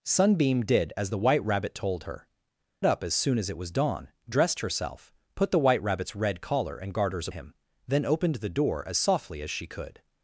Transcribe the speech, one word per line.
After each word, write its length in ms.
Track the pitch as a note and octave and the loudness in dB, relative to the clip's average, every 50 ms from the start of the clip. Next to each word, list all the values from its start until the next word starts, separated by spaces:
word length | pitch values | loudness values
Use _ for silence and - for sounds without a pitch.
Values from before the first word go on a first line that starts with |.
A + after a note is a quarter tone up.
| _ | _
Sunbeam 600 | - - - F#3+ G#3 G#3 E3 D3 C3 C3 B2 A#2 | -2 2 4 6 6 6 4 4 4 4 2 2
did 260 | F#2 B2+ G#2 E2+ D#2+ - | 4 4 2 2 0 -2
as 140 | - G#2 F#2+ | -4 -4 -2
the 60 | G#2+ | -2
White 260 | G2 G2+ B2 D3 C#3+ G2+ | 2 2 4 2 2 2
Rabbit 320 | G#2+ G2+ G2+ G2 G#2 _ | 0 0 0 -2 -4 _
told 300 | - - G2 F#2 F2 - | -4 -2 -2 -2 -2 -6
her. 220 | E2 C2+ - _ _ _ _ _ _ _ _ _ _ _ _ - | -10 -10 -12 _ _ _ _ _ _ _ _ _ _ _ _ 2
Up 180 | E3+ A#2 - | 2 2 2
as 120 | - E2+ - | -2 -4 -2
soon 240 | - - C#3+ B2+ A#2 | 0 0 2 0 0
as 100 | F#2+ F2+ | 0 -2
it 80 | F2 | -6
was 140 | D2+ F#2 E2+ | -6 -8 -4
dawn, 380 | E2+ - D3 C#3+ F#2+ - C2 - _ _ _ - | -2 -2 0 0 -2 -4 -8 -14 _ _ _ -2
dressed 320 | A#2 C3 E3 F3+ - - | 2 2 2 2 0 -4
herself, 540 | - F#2+ - - - C#2 - - - _ _ _ _ _ _ | -4 -4 -4 -4 -4 -6 -8 -12 -20 _ _ _ _ _ _
put 160 | - F#3+ F#3+ | -2 0 2
the 80 | - E3 | 4 4
White 240 | C#3 C3 B2+ G#2 | 6 6 4 4
Rabbit's 320 | F2 G#2 F#2+ F#2 F#2 - - | 2 0 0 0 -2 -6 -4
red 260 | G2+ G#2+ G#2 F#2+ F2 | -2 -2 -2 -2 -4
collar 360 | - - C#3 C3+ G2 D#2 C#2+ | -4 -2 -2 -2 -2 -2 -6
and 180 | - F2+ G2 F2+ | -6 -8 -4 0
garters 340 | - G2+ F#2 F#2 F2 D#2+ - | 0 0 0 0 -4 -6 -6
him, 240 | - E2 C#2 D2+ - _ _ _ _ _ _ | -8 -10 -12 -14 -18 _ _ _ _ _ _
then 160 | - C3 D3 A#2+ | -2 0 0 2
opened 320 | G#2+ D3+ D#3+ - E3 D3 | 2 0 2 2 0 0
the 140 | G#2 G#2 G2 | -2 -4 -4
door 360 | E2+ C3+ D3 A#2+ E2 D2 - | 0 0 0 0 0 -2 -4
as 100 | - F#2 | -4 -4
softly 440 | - - - F#3+ D#3+ - - E2+ D2 | 0 2 2 0 0 -2 -8 -10 -8
as 80 | D2+ D#2 | -6 -6
she 180 | - - F2 | -8 -8 -10
could. 340 | D#2 - - D2+ C#2+ - - _ _ _ _ | -10 -10 -10 -10 -10 -12 -20 _ _ _ _